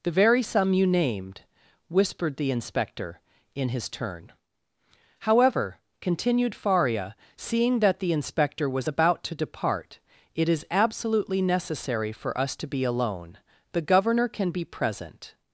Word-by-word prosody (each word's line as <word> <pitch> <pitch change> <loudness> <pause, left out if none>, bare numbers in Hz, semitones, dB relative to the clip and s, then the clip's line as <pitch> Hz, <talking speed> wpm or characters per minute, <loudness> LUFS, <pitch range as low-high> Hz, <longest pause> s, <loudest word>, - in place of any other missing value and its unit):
"The - - 0
very 220 +8 +6
sum 200 -5 +2
you 190 0 +4
named," 115 - 0 0.5
whispered 175 -5 0
the 145 -3 -1
inspector 120 -4 -4 0.3
in 135 -2 -2
his 120 -2 -3
turn. 90 -9 -8 0.9
"However," 240 +3 +3 0.2
continued 240 +6 +1
Faria, 115 - +1 0.2
seeing 235 +1 +1
that 195 -3 +4
the 185 -3 0
inspector 150 -1 0
was 130 +2 -2
about 160 +3 +2
to 165 - -5
depart, 155 0 -4 0.4
"it 165 0 +1
is 165 -2 +1
absolutely 215 -1 +1
necessary 155 -12 -1
for - - -6
us 135 +1 -1
to - - -7
be 135 -2 -2
alone; 105 -7 -3 0.3
the 170 - 0
governor 230 +8 +4
can 195 -5 -2
be 175 0 -4
present." - - -6
170 Hz, 140 wpm, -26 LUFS, 130-195 Hz, 0.9 s, very